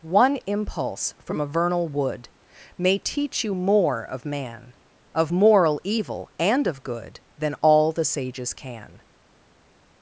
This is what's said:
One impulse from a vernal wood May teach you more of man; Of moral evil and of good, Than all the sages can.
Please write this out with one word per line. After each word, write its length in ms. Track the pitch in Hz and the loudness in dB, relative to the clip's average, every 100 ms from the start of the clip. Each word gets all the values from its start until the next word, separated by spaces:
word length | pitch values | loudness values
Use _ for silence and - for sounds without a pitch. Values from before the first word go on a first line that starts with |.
One 380 | 160 190 262 277 - | 2 4 4 2 -2
impulse 640 | 208 208 - 127 98 - - | -4 -4 -4 -6 -4 -8 -10
from 180 | - 156 | -6 -4
a 60 | |
vernal 420 | 143 160 175 175 170 | -2 0 0 0 -2
wood 420 | 143 135 107 - _ _ - - | -2 -2 -4 -14 _ _ -20 -20
May 220 | - 180 196 | -2 0 0
teach 460 | - - 285 - | -2 -4 -4 -4
you 100 | 214 | -4
more 500 | 190 185 208 165 120 | -2 2 4 4 0
of 240 | 107 131 | -6 -10
man; 500 | 147 143 127 113 113 - _ _ _ | -6 -6 -6 -12 -18 -20 _ _ _
Of 200 | 160 156 | -2 0
moral 500 | 175 208 208 165 151 | 4 6 6 4 0
evil 460 | 196 226 165 92 - - | -2 -4 -4 -8 -10 -2
and 300 | 180 269 220 | 0 2 0
of 160 | 135 | -4
good, 380 | - 117 98 - _ - | -8 -8 -10 -18 _ -6
Than 160 | 151 143 | -6 2
all 380 | 156 151 156 | 4 6 4
the 100 | 160 | 0
sages 480 | 156 - 127 127 123 | -2 -4 -6 -6 -10
can. 500 | - 139 117 - 85 _ _ _ _ _ _ _ _ _ _ | -10 -12 -14 -16 -20 _ _ _ _ _ _ _ _ _ _